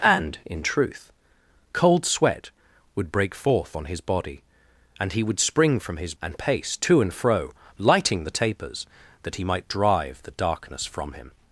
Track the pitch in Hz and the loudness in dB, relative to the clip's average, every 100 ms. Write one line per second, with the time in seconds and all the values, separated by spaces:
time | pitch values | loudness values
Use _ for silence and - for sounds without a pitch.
0 | 214 180 78 - - 80 - - 135 - | 4 4 0 -10 -10 -6 -2 0 -2 -4
1 | - _ _ _ _ _ _ - 175 170 | -20 _ _ _ _ _ _ 2 4 4
2 | - - 147 - - _ _ _ _ - | 2 2 2 2 -10 _ _ _ _ -6
3 | 85 101 98 - 139 113 76 78 78 85 | -2 0 0 -2 0 0 0 -10 -8 -8
4 | - 92 76 69 _ _ _ _ _ - | -2 -4 -4 -14 _ _ _ _ _ -6
5 | 101 113 110 104 - - 160 123 - 80 | -4 -2 -2 0 0 2 4 2 -2 -8
6 | 85 - 90 - - 120 - - - 170 | -8 -8 -10 -4 -2 -2 -4 -6 4 4
7 | 98 - 123 113 69 - - - 107 190 | 4 0 0 0 -2 -14 -20 0 4 4
8 | - 92 78 - 113 104 67 - - - | 2 -2 -4 -2 -2 -2 -10 -12 -16 -20
9 | - _ - - 92 92 - 98 104 92 | -20 _ -10 -6 -2 -2 -4 2 4 2
10 | 69 - - - 90 80 - 69 - - | 0 -10 -16 -2 -2 -2 -8 -12 -10 -8
11 | 73 71 64 _ _ | -8 -10 -18 _ _